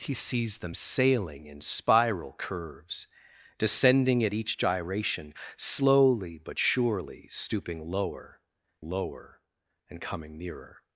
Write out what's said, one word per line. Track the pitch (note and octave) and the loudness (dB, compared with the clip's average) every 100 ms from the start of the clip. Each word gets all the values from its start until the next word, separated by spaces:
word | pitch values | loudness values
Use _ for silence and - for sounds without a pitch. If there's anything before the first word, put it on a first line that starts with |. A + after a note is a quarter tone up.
He | - | -2
sees | C3 - A#2+ A#2 - | -2 0 0 -2 -4
them | F2 | -2
sailing | - - - C3 B2+ F2 C#2+ D2+ | -2 0 2 4 4 0 -8 -12
in | D2 | -8
spiral | - - - A2+ A#2 F#2+ C#2 - | -4 -2 4 6 6 0 -6 -8
curves, | - F2+ E2 C#2 - - - _ - - - _ | -6 -4 -6 -12 -10 -10 -10 _ -20 -20 -20 _
descending | A2 - C3 C3+ C3 B2 | 2 6 6 6 4 4
at | A2 | 2
each | G#2+ A2 - | 0 -2 0
gyration, | G2 F#2 F2 G2 G#2 - D2+ - - - | 0 0 -2 -2 -2 -6 -8 -14 -16 -8
slowly | - - C3+ C#3 C3+ A#2+ F2+ E2 | -4 2 6 6 6 4 -2 -8
but | - D2+ | -8 -2
surely | - B2+ A#2+ G2 C#2+ C2+ - | 0 2 0 0 -6 -12 -8
stooping | - - G#2+ - E2 | -2 0 -2 -2 -8
lower | D#2+ F#2+ F#2+ C#2 B1 - _ _ _ _ | -4 -2 -2 -6 -14 -20 _ _ _ _
lower, | D#2+ F#2+ F2 C2 B1+ - _ _ _ _ _ | -6 -4 -4 -8 -16 -20 _ _ _ _ _
and | E2+ | -12
coming | - E2+ D#2 D#2 | -8 -8 -8 -10
nearer. | F2 C#2+ C2+ - _ | -8 -10 -14 -20 _